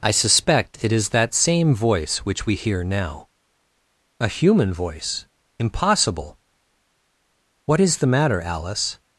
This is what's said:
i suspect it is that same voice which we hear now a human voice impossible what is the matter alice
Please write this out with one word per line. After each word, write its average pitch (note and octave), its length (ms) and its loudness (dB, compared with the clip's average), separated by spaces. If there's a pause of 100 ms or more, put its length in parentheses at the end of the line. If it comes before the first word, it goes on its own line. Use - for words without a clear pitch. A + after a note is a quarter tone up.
i G#2+ 60 2
suspect - 720 2
it G#2+ 80 0
is A2 180 0
that A#2 260 0
same E3 400 2
voice G2+ 440 0
which - 280 -4
we G#2+ 80 2
hear F#2+ 280 -2
now F#2 440 -6 (920)
a A#2 80 0
human D#3 460 2
voice E2 540 -8 (320)
impossible A#2 800 -2 (1300)
what D#3 140 2
is F#3+ 180 2
the D3+ 80 0
matter B2+ 340 2
alice E2+ 580 -6 (200)